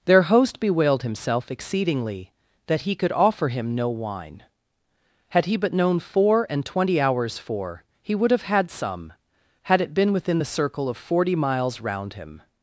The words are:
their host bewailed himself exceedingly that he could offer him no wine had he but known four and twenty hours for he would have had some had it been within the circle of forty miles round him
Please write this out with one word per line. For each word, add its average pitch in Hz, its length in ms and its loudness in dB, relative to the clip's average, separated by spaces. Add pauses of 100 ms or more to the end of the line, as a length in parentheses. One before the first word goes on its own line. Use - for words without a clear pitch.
their 185 180 8
host 233 360 4
bewailed 160 440 2
himself 120 480 -4
exceedingly 127 800 -4 (340)
that 160 160 0
he 196 140 -2
could 180 160 -2
offer 175 380 2
him 117 260 -4
no 120 140 0
wine 101 540 -8 (880)
had 175 160 2
he 208 120 -2
but 190 160 -2
known 180 260 2
four 208 500 2
and 143 160 -2
twenty 185 340 0
hours 123 380 0
for 95 460 -8 (180)
he 214 140 -4
would 220 160 0
have 247 120 2
had 196 280 0
some 87 420 -8 (500)
had 185 160 4
it 165 140 -4
been 196 180 2
within 175 280 0
the 156 80 0
circle 143 440 -4
of 120 80 -6
forty 180 380 0
miles 131 460 0
round 101 320 -4
him 78 300 -14 (200)